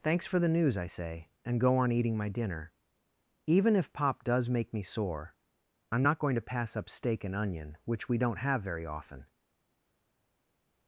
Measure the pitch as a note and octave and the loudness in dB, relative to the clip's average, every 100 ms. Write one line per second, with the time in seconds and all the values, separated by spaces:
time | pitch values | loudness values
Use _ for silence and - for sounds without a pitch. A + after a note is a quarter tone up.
0 | D#3 F3 - F#3 E3+ E3 D#3 G2 F2 - | 0 -2 0 2 4 4 4 2 -4 -6
1 | E2 E2 - _ A#2 A#2+ B2+ C3 B2 A#2+ | -6 -6 -12 _ -2 2 4 4 4 2
2 | A#2 A2 G#2 G#2 A2 D#2+ D#2 _ _ _ | 2 0 -2 -2 -2 -4 -8 _ _ _
3 | _ _ _ _ - F3+ G#3+ G#3 - - | _ _ _ _ 2 4 6 2 0 -2
4 | C#3+ - - B2 B2 B2 A2+ G#2+ F#2+ - | -2 0 0 2 2 0 0 -4 -4 -2
5 | G2 D2+ D2+ _ _ _ _ _ _ A#2 | -2 -4 -8 _ _ _ _ _ _ 2
6 | C#3 D#3 C#3+ A#2+ - B2+ A#2 A2+ - - | 2 2 0 0 -2 -4 -4 -4 -6 -4
7 | B2 A2+ F#2+ G2 G#2 E2 D2+ D2+ - A2+ | -2 -2 -2 -2 -2 -4 -8 -10 -4 -4
8 | - A#2 A#2+ F#2+ C3 C3 F#2+ E2 D#2+ D2+ | 0 0 0 -2 -2 -2 -2 -4 -4 -8
9 | - C#2 D2 _ _ _ _ _ _ _ | -10 -18 -18 _ _ _ _ _ _ _
10 | _ _ _ _ _ _ _ _ | _ _ _ _ _ _ _ _